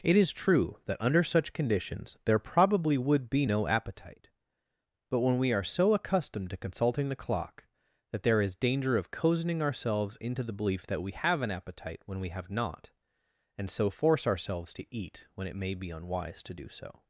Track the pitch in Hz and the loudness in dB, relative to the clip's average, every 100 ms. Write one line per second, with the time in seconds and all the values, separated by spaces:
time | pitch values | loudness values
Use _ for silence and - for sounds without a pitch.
0 | 165 185 190 - - 156 90 - - - | 6 4 4 2 4 4 2 -4 -8 -2
1 | 117 160 170 165 156 - 135 101 - - | 2 2 4 2 0 -4 0 0 0 -8
2 | - - - 110 - - 196 202 160 139 | -10 -4 2 2 4 4 4 4 2 0
3 | 131 147 123 139 131 104 82 113 - - | 4 2 2 0 2 2 2 0 -2 -14
4 | - - _ _ _ _ _ _ _ _ | -18 -20 _ _ _ _ _ _ _ _
5 | _ 123 127 127 131 107 98 - 190 214 | _ 2 4 4 4 2 0 2 4 2
6 | - 190 - 104 92 - 98 - 120 135 | 2 0 0 -6 -6 -6 -8 0 0 2
7 | 139 135 - 95 80 - _ _ _ _ | -4 -4 -2 -2 -2 -12 _ _ _ _
8 | _ 107 120 110 101 - 123 135 131 117 | _ -2 2 4 2 0 0 2 2 0
9 | - - 165 165 165 165 147 135 120 104 | -2 0 2 2 0 0 -2 -2 -2 0
10 | 104 - 117 127 117 101 104 95 - 90 | -2 -4 -6 -4 -4 -2 0 0 -2 -4
11 | 95 - 113 151 117 92 - - 85 - | -4 -2 -2 0 -2 -4 -8 -12 -12 -12
12 | - 95 92 90 90 101 110 80 - _ | -8 -6 -4 -6 -6 -4 -4 -6 -20 _
13 | _ _ _ _ _ - 98 - 104 - | _ _ _ _ _ -10 -8 0 -2 2
14 | 156 156 123 95 - 90 87 - - 113 | 2 2 2 -2 -2 -6 -8 -12 -10 -8
15 | 90 - - - 92 98 95 95 92 80 | -10 -14 -18 -10 -8 -4 -6 -4 -6 -8
16 | 87 90 82 78 - 85 - - - - | -6 -6 -6 -10 -12 -12 -12 -14 -16 -16